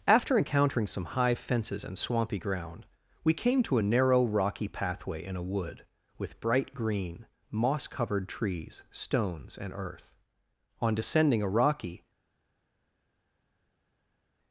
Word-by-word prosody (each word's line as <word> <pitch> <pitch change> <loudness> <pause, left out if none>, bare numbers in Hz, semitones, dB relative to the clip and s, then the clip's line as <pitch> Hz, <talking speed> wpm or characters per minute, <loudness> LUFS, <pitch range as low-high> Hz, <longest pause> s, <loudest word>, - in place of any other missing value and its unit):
After 235 +4 +6
encountering 140 - +3
some 95 -1 -4
high 125 +6 +2
fences 110 -5 -2
and 95 - -7
swampy 115 -3 +1
ground, 85 -3 -5 0.4
we 160 0 +5
came 245 +8 +3
to 130 - +1
a 110 - +3
narrow 125 +4 +5
rocky 105 -1 0
pathway 90 -5 -5
in 95 0 -6
a 90 - -5
wood, 90 -2 -5 0.3
with - - -7
bright 130 +4 +1
green, 105 -4 -3 0.2
moss 125 +7 +1
covered 100 -6 -2
trees, 90 -8 -5
stones, 85 -9 -1
and - - -7
earth. - - -10 0.6
On 115 -1 +2
descending 130 +1 +4
a 100 - 0
rocky 115 - +1
110 Hz, 130 wpm, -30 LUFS, 95-130 Hz, 0.6 s, After